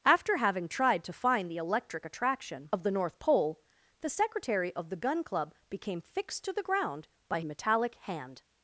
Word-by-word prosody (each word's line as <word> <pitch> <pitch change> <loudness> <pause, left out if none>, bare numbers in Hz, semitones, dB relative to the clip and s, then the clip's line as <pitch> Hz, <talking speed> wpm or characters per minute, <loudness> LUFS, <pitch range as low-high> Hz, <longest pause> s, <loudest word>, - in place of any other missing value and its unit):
After 410 +3 +7
having 195 - +2
tried 250 -3 +4
to 180 - -8
find 250 -7 +3
the 165 - -6
electric 170 -1 -2
attraction 200 - -2
of 205 - +2
the 205 - +1
North 185 -4 -1
Pole, 160 - +3 0.4
the 315 - -2
secretary 265 - 0
of 170 -2 -6
the 190 - -4
Gun 275 - 0
Club 155 - -3 0.2
became 195 -3 -5
fixed 390 - -5
to 385 - -2
the 415 - -2
ground 380 - 0 0.2
by 165 - 0
metallic 220 +10 +1
hand. 140 -9 -9
195 Hz, 180 wpm, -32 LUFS, 165-265 Hz, 0.4 s, After